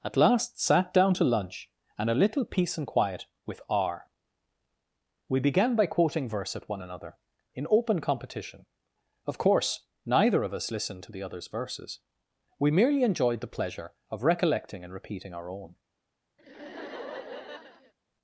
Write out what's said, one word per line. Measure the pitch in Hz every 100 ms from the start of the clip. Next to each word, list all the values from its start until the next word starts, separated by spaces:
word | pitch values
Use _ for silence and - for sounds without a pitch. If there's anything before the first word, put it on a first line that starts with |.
at | 107 -
last | 165 240 - -
sat | - 151 185
down | 185 196
to | 180
lunch | 151 117 92 - - _ _ -
and | 113
a | 117
little | 208 277 240
peace | - 175 -
and | 143
quiet | - 104 92 - _ -
with | 92 -
R. | 104 92 85 - _ _ _ _ _ _ _ _ _ _ _ _
We | 131
began | 139 135 240 226
by | 190
quoting | - 160 160 127
verse | 104 92 104
at | -
one | 101
another | 90 90 82 - _ _ _
in | - 143
open | 214 233 185
competition. | 151 127 127 113 - 98 - _ _ _ _ _ -
Of | -
course | 185 202 - - _ _ 120
neither | 127 226 180
of | 101
us | 95 -
listened | 110 - 92
to | -
the | 98
other's | 92 90 -
verses. | 113 123 - - - _ _ _ _ _ _
We | 147
merely | 156 262 285
enjoyed | 240 175 123 120
the | -
pleasure | - 92 - 85 _ _
of | 101
recollecting | 127 180 170 117 - 95
and | 87
repeating | 92 - 95 95
our | 87 87
own. | 98 87 87 _ _ _ _ _ _ 277 - - - - - - - - - - - - - _ _ _ _